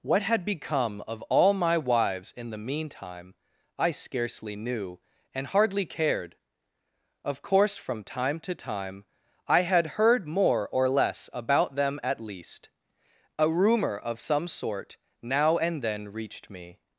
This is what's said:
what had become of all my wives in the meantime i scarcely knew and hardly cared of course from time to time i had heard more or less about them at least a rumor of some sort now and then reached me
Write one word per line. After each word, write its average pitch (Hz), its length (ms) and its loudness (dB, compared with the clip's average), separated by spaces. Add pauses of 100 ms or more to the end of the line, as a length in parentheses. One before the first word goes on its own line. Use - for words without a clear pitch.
what 170 220 2
had 202 200 0
become 135 640 -2
of 113 160 -8
all 165 300 6
my 170 240 2
wives 117 580 0
in 120 140 -8
the 110 80 -6
meantime 104 800 -8 (420)
i 165 140 2
scarcely 113 640 -4
knew 104 440 -4 (340)
and 135 140 -6
hardly 196 380 2
cared 120 520 -2 (880)
of 143 180 -4
course 202 360 2
from 110 260 -6
time 135 380 -4
to 180 140 -6
time 98 500 -6 (420)
i 165 160 4
had 170 360 2
heard 220 280 4
more 147 440 2
or 131 180 2
less 131 460 2
about 139 420 0
them 143 260 0
at 127 180 -2
least 101 500 -10 (680)
a 156 120 4
rumor 175 480 4
of 117 220 -4
some 156 280 0
sort 107 480 -6 (260)
now 147 360 2
and 160 260 0
then 104 280 -4
reached 110 380 -8
me 87 300 -12 (180)